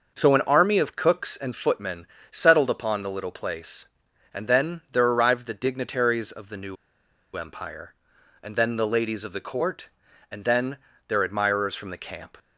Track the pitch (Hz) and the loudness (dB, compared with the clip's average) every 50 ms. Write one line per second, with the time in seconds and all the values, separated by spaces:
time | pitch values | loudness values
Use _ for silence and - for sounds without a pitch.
0 | _ _ _ - - 143 139 135 - - 139 156 180 202 208 190 156 127 _ - | _ _ _ 4 4 6 6 6 4 4 4 4 4 4 4 2 0 0 _ 0
1 | - 156 175 - - - - - 135 127 117 - - 156 - - 101 95 87 87 | 2 2 2 2 -4 -10 -8 -6 -8 -8 -8 -2 0 0 0 0 -2 -8 -8 -8
2 | 85 _ - - - _ - - - 160 160 156 135 120 113 - - 110 107 101 | -12 _ -20 -20 -20 _ -14 4 6 8 8 8 6 2 -2 -2 -2 -2 -2 -2
3 | 98 98 98 98 92 92 - - - 95 85 82 85 - - - - _ _ _ | -2 -4 -6 -4 -6 -6 -8 -6 -6 -6 -6 -6 -10 -16 -18 -18 -20 _ _ _
4 | _ _ _ _ _ _ - 101 107 107 123 131 143 165 175 165 _ _ - 127 | _ _ _ _ _ _ -12 -10 0 2 2 2 2 0 -8 -10 _ _ 0 2
5 | 123 120 120 120 117 120 127 123 123 - 110 - - 131 127 131 123 - - 131 | 2 4 4 4 4 4 2 0 -2 -10 -8 -2 -2 -2 -2 -2 -8 -6 -2 0
6 | 123 120 117 117 110 - - - 101 101 107 98 98 98 95 _ _ _ _ _ | 0 0 0 -2 -4 -8 -10 -14 -12 -12 -12 -10 -10 -12 -12 _ _ _ _ _
7 | _ _ _ _ _ _ - 87 82 80 - - 92 85 78 78 82 - _ _ | _ _ _ _ _ _ -10 -10 -10 -10 -12 -12 -12 -12 -12 -14 -16 -18 _ _
8 | _ _ _ _ _ _ _ _ - - 107 117 113 113 117 113 113 107 113 117 | _ _ _ _ _ _ _ _ -14 -4 0 2 2 2 2 0 0 2 2 0
9 | 117 110 110 101 101 101 90 98 - - - 127 156 180 - - - - _ _ | 0 0 -4 -6 -8 -8 -8 -8 -10 -6 -4 -2 -2 -2 -4 -8 -18 -20 _ _
10 | _ _ _ _ _ _ - 104 101 120 120 123 127 131 143 - _ _ _ _ | _ _ _ _ _ _ -14 -4 0 2 2 2 0 -2 -8 -10 _ _ _ _
11 | _ - 110 104 95 90 98 104 104 101 101 101 101 98 - - 104 95 90 90 | _ -2 0 0 0 0 0 0 0 2 2 0 0 -2 -4 -8 -10 -12 -12 -12
12 | - - 92 82 - - - - _ _ _ | -12 -14 -14 -14 -14 -18 -20 -20 _ _ _